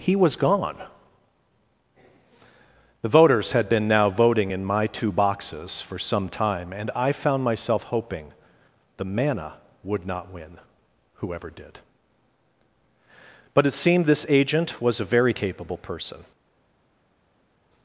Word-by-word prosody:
He 185 - +1
was 175 -9 +3
gone. - - 0 2.3
The - - -1
voters 155 -5 +6
had 115 -6 +1
been 110 -2 +2
now 105 -1 +5
voting 110 0 +2
in 95 0 -5
my 105 +2 0
two 110 0 -4
boxes 100 +1 -2
for - - -11
some 95 -3 -2
time, 100 -5 -3
and 105 +2 -7
I 130 +3 +1
found 140 -2 -1
myself 115 -3 -1
hoping 75 -1 -6 0.7
the 95 - -7
manna 100 - -3 0.3
would 100 -2 -5
not 90 -1 -8
win, 85 -1 -16 0.6
whoever - - -9
did; - - -20 1.7
but 140 0 +5
it 140 - +1
seemed 175 +5 +3
this 150 -1 +3
agent 145 +4 +2
was 120 -2 0
a - - -2
very 120 -1 +3
capable 100 -4 -6
person. - - -9
110 Hz, 130 wpm, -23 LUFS, 95-135 Hz, 2.3 s, voters